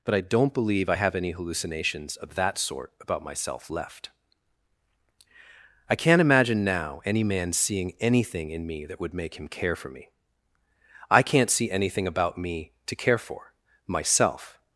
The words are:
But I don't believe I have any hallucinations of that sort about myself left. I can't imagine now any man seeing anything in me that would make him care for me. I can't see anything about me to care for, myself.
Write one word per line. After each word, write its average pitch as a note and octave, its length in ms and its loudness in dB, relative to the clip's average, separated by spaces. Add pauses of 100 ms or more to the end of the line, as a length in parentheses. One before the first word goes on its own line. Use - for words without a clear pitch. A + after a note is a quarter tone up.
But G#2+ 100 0
I G2 80 2
don't A#2 320 2
believe G2+ 360 0
I F2+ 60 4
have F#2 220 2
any F2+ 160 -2
hallucinations D#2+ 840 -6
of C#2+ 200 -16
that F#2+ 220 0
sort - 340 -8 (100)
about D#2 220 -4
myself D2 460 -10
left. - 420 -10 (1800)
I A#2 60 4
can't E3+ 240 6
imagine B2+ 440 6
now D#2+ 400 -2
any G#2+ 200 0
man F#2 280 0
seeing F#2 460 -2
anything A2 520 0
in E2 160 -8
me D#2 180 -8
that D#2+ 160 -14
would E2+ 140 -6
make E2+ 220 -8
him D#2 120 -12
care F2 280 -4
for - 140 -12
me. C2 200 -18 (1000)
I B2 140 8
can't C3 280 2
see A2+ 200 0
anything F#2+ 360 0
about F2 300 0
me E2+ 360 -6 (140)
to - 80 -6
care A#2+ 240 2
for, - 340 -14 (340)
myself. - 720 0 (160)